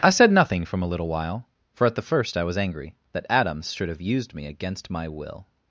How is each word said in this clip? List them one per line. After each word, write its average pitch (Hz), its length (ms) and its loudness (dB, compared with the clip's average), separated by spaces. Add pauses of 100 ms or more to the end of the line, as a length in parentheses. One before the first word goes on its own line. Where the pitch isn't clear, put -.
I 175 60 8
said 220 220 8
nothing 104 340 4
from 92 160 -4
a 90 60 0
little 85 200 -2
while; 82 400 -4 (260)
for - 120 2
at 117 100 2
the 110 60 -2
first 135 340 -2
I 85 80 0
was 87 140 -2
angry 80 380 -6 (160)
that - 180 -6
Adams 87 420 0
should - 160 -4
have 82 140 -8
used 120 320 -4
me 73 140 -10
against 92 420 -8
my 82 180 -6
will. 76 380 -12 (240)